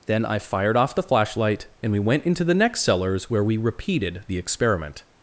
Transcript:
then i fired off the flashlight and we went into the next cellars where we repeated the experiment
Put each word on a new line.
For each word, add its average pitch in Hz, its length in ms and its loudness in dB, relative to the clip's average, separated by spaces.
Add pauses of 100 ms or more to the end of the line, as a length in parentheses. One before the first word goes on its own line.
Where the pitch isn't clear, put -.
then 110 200 0
i 107 140 -2
fired 104 360 0
off 123 200 2
the 190 80 0
flashlight 107 640 0 (160)
and 113 80 -2
we 101 80 2
went 117 260 0
into 175 180 0
the 170 120 2
next 226 260 2
cellars 95 500 0
where 104 140 2
we 110 140 2
repeated 110 680 -2
the 92 100 -2
experiment 87 640 -2 (200)